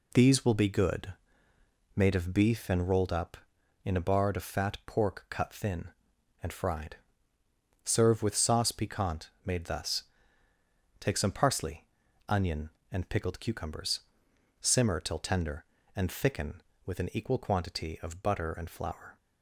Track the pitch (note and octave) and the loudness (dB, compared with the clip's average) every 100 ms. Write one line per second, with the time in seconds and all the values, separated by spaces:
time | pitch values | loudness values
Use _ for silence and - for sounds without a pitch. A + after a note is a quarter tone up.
0 | _ - B2+ C3+ B2 G#2+ G#2 G#2 F2+ - | _ 6 8 6 4 4 2 4 2 0
1 | - - _ _ _ _ _ _ _ - | -8 -16 _ _ _ _ _ _ _ 2
2 | G2 F#2 F2 F#2+ G#2+ A2+ - F2+ F2+ F#2+ | 4 4 0 4 4 2 0 0 2 2
3 | F#2 E2+ E2+ - _ _ _ _ G2+ F2+ | 2 -2 -4 -12 _ _ _ _ -2 0
4 | E2+ G2 G2+ F#2+ - - G2 - - - | 2 4 2 0 -4 -2 -2 -4 -4 0
5 | G#2 - _ - F#2 - G#2+ F2+ - _ | 0 -2 _ -6 -6 -4 -4 -4 -8 _
6 | _ _ _ _ F2 - F#2+ D#2+ D#2 - | _ _ _ _ -10 -4 -4 -4 -8 -16
7 | _ _ _ _ _ _ _ _ - - | _ _ _ _ _ _ _ _ -2 4
8 | A2+ A2 G#2+ - - A#2 A#2 - G#2 - | 6 6 0 0 2 2 2 -2 -6 -2
9 | F#2 E2 - _ G2 F2+ E2 D2+ - - | -2 -4 -10 _ -6 -4 -4 -6 -4 -6
10 | - _ _ _ _ _ _ _ _ _ | -6 _ _ _ _ _ _ _ _ _
11 | - G2 G2+ - C#3 - D#2+ D#2 _ _ | -2 0 -2 2 2 2 -6 -10 _ _
12 | _ _ - G2+ F#2 D2+ D2+ _ _ G2 | _ _ -2 0 0 -2 -6 _ _ -6
13 | - G#2+ F#2 - - A2 D#2+ D#2 - - | -2 -2 -2 -6 -6 -6 -8 -8 -4 -6
14 | _ _ _ _ _ _ - - A#2 D#2+ | _ _ _ _ _ _ 0 2 2 0
15 | - D#2+ - F#2 D#2 D2 _ _ _ - | -4 -6 -2 0 0 -6 _ _ _ -4
16 | F#2 - C3+ - D2+ - _ _ - F#2 | -2 0 -2 -2 -8 -10 _ _ -10 -6
17 | F2 A2+ - B2+ - F#2+ F2 - D#2+ E2 | -4 -4 -4 -4 0 -2 -2 -8 -8 -8
18 | F2 F2 G#2 G2 D#2+ E2 E2 - E2+ - | -10 -4 -2 -2 -4 -6 -10 -8 -8 -8
19 | - - _ _ | -16 -20 _ _